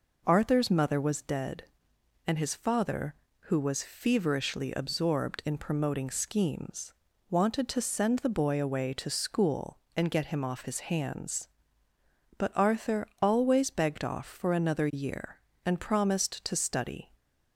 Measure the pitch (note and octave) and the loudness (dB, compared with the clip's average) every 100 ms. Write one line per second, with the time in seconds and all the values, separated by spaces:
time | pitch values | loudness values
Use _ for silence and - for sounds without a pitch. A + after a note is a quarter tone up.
0 | _ _ - F3+ A3+ B3+ A#3+ E3+ D3 C#3+ | _ _ 4 4 6 4 6 4 4 2
1 | D3 D3 - C#3 C3 - - _ _ _ | 0 -2 -4 -4 -4 -8 -16 _ _ _
2 | _ _ - D#3 D3 - - A#3+ G3+ - | _ _ -2 0 -2 -2 0 0 0 -2
3 | D3 - _ _ - D#3+ C#3 C#3 - - | -4 -8 _ _ 0 0 2 -4 -8 -4
4 | A#3 A#3+ E3 C#3 - - C3+ - C3+ - | 2 2 2 0 -2 -4 -6 -6 -6 0
5 | E3 D3 B2 - - D3 - D3 D3 C#3 | 2 2 -2 -4 -4 -4 -2 0 0 0
6 | C3+ - - G#3+ F3 - - - - _ | -4 -4 -2 0 0 -2 -10 -12 -16 _
7 | _ _ _ F3 G#3 B3+ B3+ B3+ - - | _ _ _ 2 2 0 -2 -2 -2 0
8 | A3 B3 C4 G3 D3 C#3+ C#3 C3+ C3 C3+ | 2 2 0 2 2 2 0 0 -2 -4
9 | C#3+ - - - F3+ B2+ - - _ - | -6 -4 -4 2 2 2 -6 -14 _ -2
10 | E3+ D#3+ C#3+ D3 C3 B2+ - - - E3 | 0 0 0 -4 -4 -6 -8 -10 -4 -2
11 | C3 - - - - _ _ _ _ _ | -2 -6 -8 -8 -10 _ _ _ _ _
12 | _ _ _ _ G3 - G3+ A3+ - A3 | _ _ _ _ -2 2 2 2 -2 -4
13 | - _ G3 A3+ B3+ C4 C4+ - D#3 D3 | -4 _ 2 4 4 2 2 0 0 0
14 | B2+ - - - F#3 F3 E3 D#3 D3+ C#3+ | -6 -6 -10 -4 0 2 2 2 0 -2
15 | C#3 - - - _ _ F#3 F3+ - G#3+ | -6 -6 -10 -16 _ _ -2 -2 0 2
16 | G3+ G3 - - - F3 - C#3+ - - | 2 2 -2 -4 -4 -2 0 -2 -4 -8
17 | - _ _ _ _ | -14 _ _ _ _